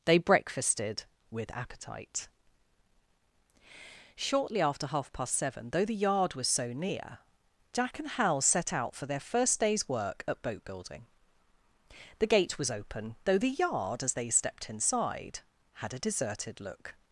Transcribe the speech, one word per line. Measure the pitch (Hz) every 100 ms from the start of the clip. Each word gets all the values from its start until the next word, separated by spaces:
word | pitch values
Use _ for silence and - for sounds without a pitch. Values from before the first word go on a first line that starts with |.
They | - 170
breakfasted | 170 185 - - - - 107 107 - _ _
with | 113 107
appetite. | - 123 - - 107 - - - _ _ _ _ _ _ _ _ _ _ _ _ _ - - - - -
Shortly | - - 277 - 220
after | 151 143 139
half | 147 -
past | - 127 -
seven, | 139 107 117
though | 160
the | 208
yard | 214 196 196 180
was | 135 123
so | - 120
near, | 123 185 135 - 123 _ _ _ _ _
Jack | - 254 -
and | 302
Hal | - 208 143
set | - 180 -
out | 156 117 -
for | 139
their | 139
first | - 240 254 -
day's | 214 214 -
work | 123 98 - -
at | 127
boat | 131 95
building. | - 95 - 76 117 _ _ _ _ _ _ _ _ - - -
The | 220
gate | 220 170 -
was | 143
open, | 107 - 113 107 113 -
though | 190
the | 254 269
yard, | 359 165 98 120
as | 131
they | - 120
stepped | - - - -
inside, | 214 - 247 156 - - - _ _ _
had | - 110
a | 127
deserted | 220 - 117 104 - -
look. | 98 - - - _